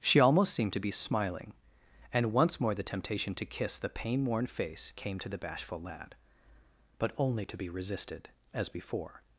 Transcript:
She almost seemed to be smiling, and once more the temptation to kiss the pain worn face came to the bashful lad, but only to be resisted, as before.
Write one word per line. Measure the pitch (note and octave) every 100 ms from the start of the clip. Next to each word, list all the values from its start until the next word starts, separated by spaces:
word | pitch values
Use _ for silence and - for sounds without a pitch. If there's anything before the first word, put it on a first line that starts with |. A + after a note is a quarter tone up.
She | - D3
almost | B2+ D#3+ G3
seemed | - G#2+
to | G#2
be | G2+
smiling, | - - A2 G2 F2 - - - _ _ - -
and | B2 A#2
once | A2+ D#3+ -
more | A#2
the | G#2
temptation | - G2 - G#2 -
to | F#2
kiss | A2 - G#2+ -
the | -
pain | - A2+ C3
worn | C3 A2+ B2
face | - E2+ E2 -
came | - G#2+ F#2+
to | F#2+
the | F#2+
bashful | E2 E2 - E2+
lad, | F2 D#2 - - _ _ - - - _ _ _
but | A2+ -
only | C3+ A2+
to | G2 F#2
be | F2
resisted, | F2+ F#2+ G2 - D#2+ - _ _
as | B2 G2+
before. | - - G#2+ E2 - _